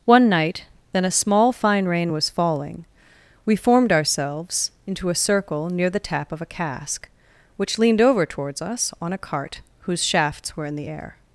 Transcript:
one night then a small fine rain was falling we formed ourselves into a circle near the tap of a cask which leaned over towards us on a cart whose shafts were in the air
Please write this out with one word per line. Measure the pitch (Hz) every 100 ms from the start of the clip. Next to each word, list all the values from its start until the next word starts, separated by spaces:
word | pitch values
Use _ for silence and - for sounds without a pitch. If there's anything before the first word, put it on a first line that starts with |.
one | - 240 240
night | 175 160 - - _ _
then | 190
a | 185
small | - 214 202 240
fine | 247 214 202
rain | 185 170 170
was | 156 -
falling | - 170 151 147 170 165 _ _ _ _ _ -
we | 214
formed | 247 247 240
ourselves | 160 151 - 143 147 175 - - _ -
into | 190 185
a | 175
circle | - 202 190 151 165
near | 180 180
the | 202
tap | - 147 147
of | 156
a | 165
cask | - 160 127 147 - - _ _ _ _ -
which | 196 -
leaned | 226 220
over | 247 240 156
towards | - 143 139
us | 156 - - -
on | 170
a | 190
cart | - 147 143 - - _
whose | - 175
shafts | - 180 151 - - -
were | 147
in | 147
the | 147
air | 151 - - _